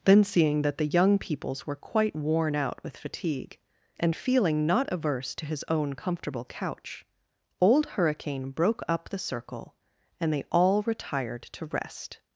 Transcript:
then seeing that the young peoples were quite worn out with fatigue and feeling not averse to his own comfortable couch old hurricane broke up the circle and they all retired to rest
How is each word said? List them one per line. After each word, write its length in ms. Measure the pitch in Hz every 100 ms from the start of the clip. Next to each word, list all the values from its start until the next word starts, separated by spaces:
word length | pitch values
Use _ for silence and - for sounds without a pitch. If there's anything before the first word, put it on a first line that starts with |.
then 180 | 185 202
seeing 380 | 196 180 156 151
that 140 | 147 -
the 100 | 156
young 320 | 170 190 202
peoples 480 | - 147 - 135 -
were 80 |
quite 400 | 143 - 220 214
worn 400 | 160 147 165 156
out 280 | 147 135 -
with 140 | 165 -
fatigue 600 | 147 - 165 139 - - _ _ _ -
and 160 | 170
feeling 500 | 160 - 254 180 151
not 260 | 151 196 269
averse 440 | 175 151 131 -
to 100 | -
his 180 | 147 151 -
own 260 | 160 147
comfortable 520 | 139 - 175 - 127
couch 600 | 127 - 180 - - - _ _ _ _ _ _
old 260 | 185 285
hurricane 640 | 294 - 165 151 - 135 135
broke 320 | 135 175 226 -
up 220 | 165 -
the 100 | 196
circle 560 | - 127 - 120 - _ _ _ _ _
and 140 | 160
they 100 | 147 -
all 300 | 170 185 208
retired 600 | 208 226 - 139 120 120
to 220 | - -
rest 540 | 151 - - - - - _